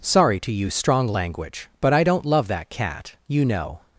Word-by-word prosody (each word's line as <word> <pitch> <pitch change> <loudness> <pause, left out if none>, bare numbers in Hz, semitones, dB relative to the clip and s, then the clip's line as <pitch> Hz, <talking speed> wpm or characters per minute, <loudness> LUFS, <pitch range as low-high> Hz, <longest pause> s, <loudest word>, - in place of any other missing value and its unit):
Sorry 170 - +5
to 115 - -6
use 100 -3 -3
strong 130 -4 +2
language, 90 -6 -6
'but 135 - +3
I 150 +3 +6
don't 180 -2 +1
love 150 -5 +2
that - - -5
cat, - - -7
you 145 -1 +1
know.' 85 - -3
130 Hz, 195 wpm, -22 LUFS, 100-150 Hz, -, I